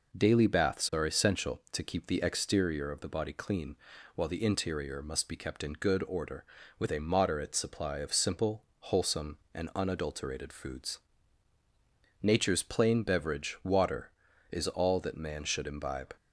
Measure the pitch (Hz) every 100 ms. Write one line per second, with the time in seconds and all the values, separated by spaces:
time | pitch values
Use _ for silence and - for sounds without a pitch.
0 | _ - 104 117 110 87 76 - - 80
1 | 78 - 107 92 - 64 _ - - 87
2 | - 90 87 - - 101 90 76 71 73
3 | 78 78 76 - - 98 71 - - -
4 | - - 82 90 110 98 87 76 71 69
5 | 76 78 - - - - 73 73 101 95
6 | - 90 73 71 - - - _ 92 76
7 | 78 92 90 76 73 - - - 76 71
8 | 71 - - 90 110 110 _ _ - 95
9 | - 80 76 76 _ - 82 - 95 87
10 | 76 - 71 65 - - - 65 - -
11 | _ _ _ _ _ _ _ _ _ _
12 | _ _ 101 110 - 87 - - 113 117
13 | 101 92 78 73 73 - 95 95 92 62
14 | - _ _ _ _ 85 87 - 92 92
15 | 82 - 78 76 76 - 71 73 69 67
16 | 65 - _